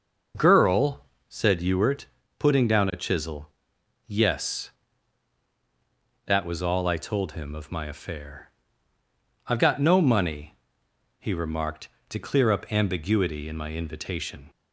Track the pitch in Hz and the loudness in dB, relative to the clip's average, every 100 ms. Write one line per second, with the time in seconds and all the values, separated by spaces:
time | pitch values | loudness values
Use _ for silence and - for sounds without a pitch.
0 | _ _ _ - 165 190 101 95 143 139 | _ _ _ 2 6 6 6 4 0 -4
1 | _ _ _ - 107 87 90 92 117 139 | _ _ _ 0 2 2 2 2 2 0
2 | - _ _ _ 147 135 117 107 95 90 | -10 _ _ _ 2 4 4 4 2 -2
3 | - 87 78 76 73 _ _ _ _ _ | -2 -2 -2 -10 -12 _ _ _ _ _
4 | - 104 101 76 - - - _ _ _ | -8 0 0 0 -6 -8 -12 _ _ _
5 | _ _ _ _ _ _ _ _ _ _ | _ _ _ _ _ _ _ _ _ _
6 | _ _ - 98 87 82 87 92 90 85 | _ _ 0 0 0 -2 0 0 0 -2
7 | - 104 90 82 73 73 76 85 76 73 | -2 -4 -4 -6 -8 -10 -8 -8 -8 -10
8 | - 76 73 71 - _ _ _ _ _ | -10 -10 -12 -18 -20 _ _ _ _ _
9 | _ _ _ _ - 117 160 135 147 190 | _ _ _ _ -4 2 2 2 2 4
10 | 147 110 87 73 76 _ _ _ _ _ | 4 2 0 -4 -12 _ _ _ _ _
11 | _ _ 117 85 82 80 78 76 - _ | _ _ -6 -4 -4 -2 -4 -6 -20 _
12 | _ 104 - 143 120 101 - 107 104 90 | _ -10 -2 2 2 2 0 0 0 -2
13 | 78 107 87 78 76 78 78 80 82 78 | 0 2 2 -2 -6 -6 -6 -6 -6 -8
14 | - 87 - 73 69 _ _ | -6 -6 -8 -12 -20 _ _